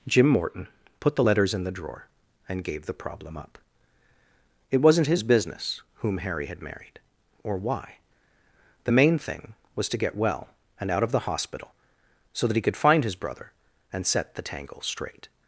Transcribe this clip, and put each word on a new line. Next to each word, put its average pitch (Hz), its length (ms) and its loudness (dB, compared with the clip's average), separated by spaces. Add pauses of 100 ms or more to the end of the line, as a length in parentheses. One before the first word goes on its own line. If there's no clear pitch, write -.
Jim 127 200 6
Morton 90 400 0 (340)
put 147 160 0
the 139 60 2
letters 104 320 4
in 92 80 -4
the 92 80 -4
drawer 78 340 -10 (420)
and 92 180 -6
gave 78 200 -6
the - 80 -6
problem - 440 -10
up. - 200 -14 (1120)
It 135 120 2
wasn't 156 240 6
his 147 160 2
business 110 580 0 (200)
whom 98 180 0
Harry 82 280 -4
had 82 140 -12
married - 380 -14 (440)
or 101 140 -4
why. 107 380 -6 (880)
The 113 80 2
main 143 280 6
thing - 360 -10 (220)
was 104 140 -2
to 113 80 -2
get 104 180 -2
well 104 320 -2 (320)
and 98 100 -2
out 92 140 2
of 117 80 -2
the 127 80 2
hospital - 540 -6 (580)
so - 140 -2
that 110 100 0
he 110 60 2
could 104 140 0
find 147 280 4
his 90 100 -2
brother - 380 -8 (400)
and 95 140 -4
set - 280 -2
the - 80 -8
tangle - 400 -12
straight. - 460 -10 (200)